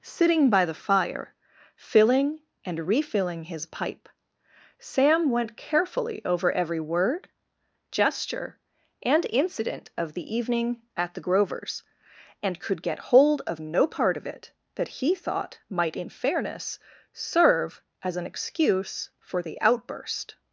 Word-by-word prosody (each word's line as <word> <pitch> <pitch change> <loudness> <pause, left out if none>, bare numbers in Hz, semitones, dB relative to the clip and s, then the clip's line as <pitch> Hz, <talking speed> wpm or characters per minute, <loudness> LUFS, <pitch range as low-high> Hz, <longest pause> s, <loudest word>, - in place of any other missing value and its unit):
Sitting 335 -5 +4
by 195 -4 +5
the 160 - -4
fire 195 +4 0 0.4
filling 260 +7 +4 0.2
and 165 -3 -5
refilling 195 - 0
his 160 -2 -6
pipe, 165 - -7 0.7
Sam 300 +3 +3
went 235 -2 -1
carefully 410 +8 -1
over 180 0 +2
every 170 -2 -1
word, 180 - -1 0.6
gesture, - - -1 0.4
and 320 +2 +3
incident 260 -3 -1
of 165 -2 -3
the 180 +7 -6
evening 240 0 -1 0.2
at 175 0 -2
the - - -7
Grovers 190 +2 0 0.6
and 190 -3 -2
could 185 -4 -3
get - - -5
hold 285 +4 +7
of 165 -2 -4
no 155 - +2
part - - +1
of - - -9
it - - -11 0.2
that - - -4
he 310 +8 +2
thought 360 - -5
might 175 -5 -1
in - - -5
fairness - - -3 0.3
serve 340 0 +3 0.2
as 185 -1 -3
an 180 - -4
excuse 195 - -1
for 180 -1 -4
the 160 - -9
outburst. 240 -1 0
215 Hz, 135 wpm, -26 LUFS, 175-290 Hz, 0.7 s, hold